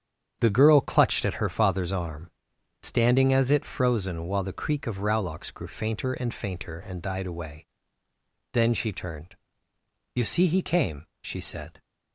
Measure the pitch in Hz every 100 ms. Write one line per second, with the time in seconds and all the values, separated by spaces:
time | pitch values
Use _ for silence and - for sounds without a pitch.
0 | _ _ _ _ 113 104 147 147 - -
1 | 135 - 104 - 104 - 104 92 87 95
2 | 85 78 80 _ _ _ _ _ - -
3 | 117 123 135 131 127 147 - - 127 117
4 | 92 82 85 98 95 - - 147 - 95
5 | 104 110 92 80 - - 82 - 110 110
6 | 131 127 123 - 101 90 - 82 95 90
7 | 95 95 92 85 78 76 _ _ _ _
8 | _ _ _ _ _ 120 117 113 113 -
9 | 90 78 80 - _ _ _ _ _ _
10 | _ - - - 175 180 - 180 101 73
11 | - _ - 92 - 80 78 - _ _
12 | _